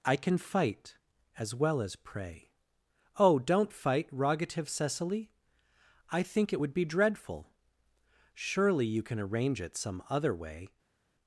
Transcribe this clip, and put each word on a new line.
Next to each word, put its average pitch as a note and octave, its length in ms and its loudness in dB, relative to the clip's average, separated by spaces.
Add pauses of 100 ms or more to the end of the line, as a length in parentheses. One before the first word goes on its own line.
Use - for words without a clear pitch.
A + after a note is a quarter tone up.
I C3 120 4
can F3+ 240 0
fight - 560 -2 (420)
as A2 160 -4
well D3 260 2
as G2+ 160 -4
pray." F2+ 540 -12 (680)
"Oh, F#3 200 8
don't E3+ 360 2
fight," C#3 380 0
rogative D3+ 580 -2
Cecily. F3+ 640 -4 (760)
"I F3 140 0
think G#3 300 0
it E3 80 -2
would D3 160 -2
be F3+ 100 2
dreadful. E3 640 0 (880)
Surely F#3+ 500 2
you A2 160 0
can A2 180 -4
arrange A2+ 400 0
it F2 160 -8
some F#2 360 -6
other C#3+ 240 0
way. E2 380 -12 (540)